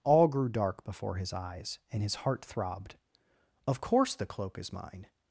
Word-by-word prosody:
All 155 +4 +10
grew 135 -4 +1
dark 105 -4 -1
before 95 -2 -6
his 95 0 -3
eyes, 90 +3 -6
and 110 - -2
his 105 0 -1
heart 135 -3 +1
throbbed. 95 -3 -6 0.7
"Of 135 -1 +1
course, 260 +2 +5
the - - -4
cloak 95 -2 -7
is 90 +3 -7
mine!" 95 0 -11
105 Hz, 180 wpm, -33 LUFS, 95-135 Hz, 0.7 s, All